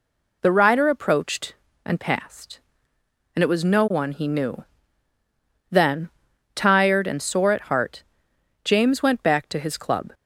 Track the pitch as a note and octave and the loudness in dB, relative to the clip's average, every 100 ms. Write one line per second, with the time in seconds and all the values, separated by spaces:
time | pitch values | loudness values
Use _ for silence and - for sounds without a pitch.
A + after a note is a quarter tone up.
0 | _ _ _ _ F3+ F#3+ G3+ B3 D4 C4+ | _ _ _ _ 2 4 4 4 2 0
1 | - D3+ E3 - - _ _ _ - E3+ | 0 0 -2 -10 -10 _ _ _ -6 -6
2 | - C3+ - - - - _ _ _ _ | -2 -6 -6 -20 -20 -20 _ _ _ _
3 | _ _ _ - E3 E3+ F3+ G#3 G#3+ E3 | _ _ _ -2 0 0 0 2 2 -2
4 | C#3+ C#3+ D3 D3 B2+ - - _ _ _ | -4 -6 -4 -2 -4 -8 -16 _ _ _
5 | _ _ _ _ _ _ _ F#3 D#3 C#3+ | _ _ _ _ _ _ _ 2 2 0
6 | E3+ _ _ _ _ - G3+ G3 G3 F#3+ | -8 _ _ _ _ -2 2 4 4 0
7 | F#3+ C#3+ - F#3 G3 G#3 - C3+ A2+ - | -2 -6 -4 0 0 0 -2 -2 -2 -8
8 | _ _ _ _ _ _ - G#3 A#3+ C4+ | _ _ _ _ _ _ 0 2 2 2
9 | C4+ B3 D#3+ D3 - D#3 D3+ - - A2 | 0 0 0 0 -2 -8 -6 -8 -4 -4
10 | - - | -4 -20